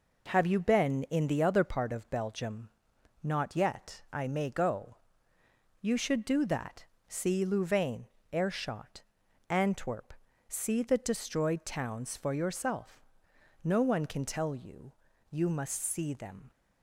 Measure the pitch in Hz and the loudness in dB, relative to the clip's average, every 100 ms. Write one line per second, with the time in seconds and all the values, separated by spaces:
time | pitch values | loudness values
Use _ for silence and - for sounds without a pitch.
0 | _ _ - 185 175 196 175 220 143 135 | _ _ 2 2 4 2 4 4 4 2
1 | 139 160 147 147 160 196 175 135 123 117 | 0 0 2 4 4 4 4 0 -2 -4
2 | - 120 110 - 117 107 113 _ _ _ | -4 -2 -2 -4 -6 -6 -14 _ _ _
3 | _ _ 151 151 143 165 190 - - - | _ _ -2 0 0 2 0 0 -12 -18
4 | - 143 131 147 143 143 175 101 107 - | -10 -4 -2 -2 -2 0 0 0 -8 -20
5 | _ _ _ _ _ _ _ _ 202 240 | _ _ _ _ _ _ _ _ -2 0
6 | - 269 208 277 247 151 - - - _ | 2 0 2 2 2 0 -4 -14 -20 _
7 | _ - 180 185 185 196 175 202 156 113 | _ -2 0 2 2 2 2 2 2 -4
8 | 120 _ _ 160 190 - - 113 - - | -12 _ _ -2 -2 -2 -6 -8 -10 -20
9 | _ _ _ _ _ 180 196 185 - 110 | _ _ _ _ _ 2 2 0 -4 -6
10 | - - _ _ _ - - 226 233 247 | -10 -20 _ _ _ -6 -2 0 4 2
11 | 247 226 - 160 156 165 - - 123 113 | 4 -2 -2 0 0 0 -4 -6 -4 -6
12 | 123 - 143 143 175 - 262 165 - - | -8 -4 -2 0 -2 -2 -4 -4 -8 -20
13 | - _ _ _ _ _ 156 202 254 190 | -20 _ _ _ _ _ 0 2 4 2
14 | 151 170 - - 156 135 120 - 131 _ | 0 -4 -4 -2 -2 -4 -10 -16 -18 _
15 | _ _ _ 147 175 156 139 - - - | _ _ _ 0 0 0 -2 -4 -4 -2
16 | 156 135 104 95 127 _ _ _ | -4 -4 -8 -12 -18 _ _ _